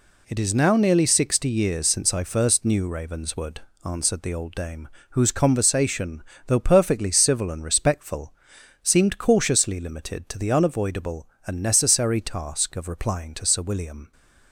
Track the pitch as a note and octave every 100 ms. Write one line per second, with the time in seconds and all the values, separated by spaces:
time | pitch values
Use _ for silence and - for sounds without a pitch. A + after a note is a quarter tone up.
0 | _ _ _ A2+ G2+ A2 D#3+ A3 G3+ F3
1 | D#3 - D3 - C3+ A2+ G#2 E2 D#2+ -
2 | - F#2 F2+ A2+ A#2 - A2 G#2 F#2 E2
3 | E2 E2 D#2+ - D#2+ D#2+ - _ - F2
4 | - F2+ F#2 E2+ E2 F2 E2+ D#2+ D#2 -
5 | _ C3 B2 - C#3 B2 A#2 C3+ C#3 -
6 | F2+ D#2+ - - - B2 - F#3 F3+ A#2+
7 | G2 - - B2+ F#2+ D#2+ D#2 - - D3
8 | - D2 - _ _ - - _ - F3
9 | G3 - - A3+ - B2+ - F#2 E2+ D#2+
10 | - F#2 E2+ G2 G#2 C3+ E3+ A#2 G2+ F#2
11 | E2+ E2 - _ - F2+ G#2+ - C3+ -
12 | A#2 A2+ - F2+ D2+ D2+ - F#2+ F2 E2+
13 | A#2 F2+ D#2+ D#2 F#2 - F2 G2+ D#2+ D2
14 | C#2 _ _ _ _